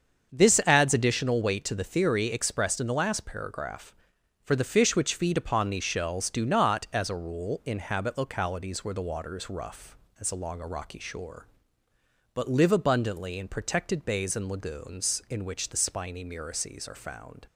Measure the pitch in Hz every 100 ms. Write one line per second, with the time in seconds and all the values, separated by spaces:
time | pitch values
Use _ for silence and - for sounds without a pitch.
0 | _ _ _ 131 214 - - 143 143 135
1 | 120 - 127 120 107 98 - 98 92 165
2 | 185 110 113 117 - - 98 - 120 127
3 | 190 214 - 104 101 - 69 - - _
4 | _ _ _ _ - 139 127 208 233 180
5 | 147 - 175 165 - 113 101 98 - -
6 | 85 90 - 120 113 214 139 107 - 113
7 | 98 90 82 85 92 143 - 104 - 98
8 | 104 127 135 - 90 90 95 90 107 95
9 | 87 80 78 92 - 90 55 - - -
10 | _ _ 104 92 87 85 85 82 - 85
11 | - - 85 - - _ _ _ _ _
12 | _ _ _ - 123 127 170 202 143 127
13 | 113 90 92 90 95 - - 175 - 175
14 | - 101 95 110 95 98 92 73 - 92
15 | - - - 117 95 95 - - - 101
16 | 90 90 90 85 78 - - - - -
17 | - 58 50 50 -